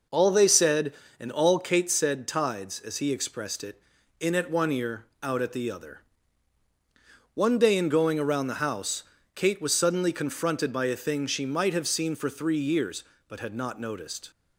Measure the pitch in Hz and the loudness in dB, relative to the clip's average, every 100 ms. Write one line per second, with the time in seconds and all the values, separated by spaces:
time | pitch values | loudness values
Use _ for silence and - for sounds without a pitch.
0 | _ 147 190 196 202 - 165 151 147 - | _ 4 6 8 6 8 6 2 -2 -8
1 | - _ 120 131 165 180 - 175 180 - | -20 _ -8 2 4 4 2 0 2 0
2 | 147 139 117 160 143 104 98 - 110 - | 0 -2 -4 -2 -2 -4 -10 -12 -10 -4
3 | 143 131 - - 101 - 101 - _ _ | -4 -2 -4 -6 -8 -8 -10 -14 _ _
4 | _ _ 165 180 175 165 160 131 120 110 | _ _ -2 -2 0 0 0 0 -4 -8
5 | _ _ 139 127 123 127 120 92 78 65 | _ _ -4 -2 -2 -4 -6 -8 -14 -20
6 | _ _ _ _ _ _ _ _ _ _ | _ _ _ _ _ _ _ _ _ _
7 | _ - _ - 214 240 220 190 170 156 | _ -20 _ 0 2 6 6 6 4 4
8 | 160 156 143 143 135 113 147 107 95 - | 4 2 0 0 -2 -2 -2 -2 -6 -8
9 | - _ _ - 190 196 151 - 175 180 | -10 _ _ -2 0 0 -2 2 2 2
10 | 180 165 147 - 165 151 151 127 127 120 | -2 -2 -6 -2 -2 0 -2 0 -2 -2
11 | - 147 139 - 135 151 196 170 151 - | -4 -4 -4 -4 -4 -2 0 -2 -2 -2
12 | 160 156 143 - 160 156 139 165 104 - | -2 -4 -6 -4 -2 -2 0 -2 -2 -8
13 | - _ _ 104 110 110 127 107 113 101 | -16 _ _ -12 -10 -6 -8 -6 -8 -8
14 | 78 - - _ _ | -10 -14 -14 _ _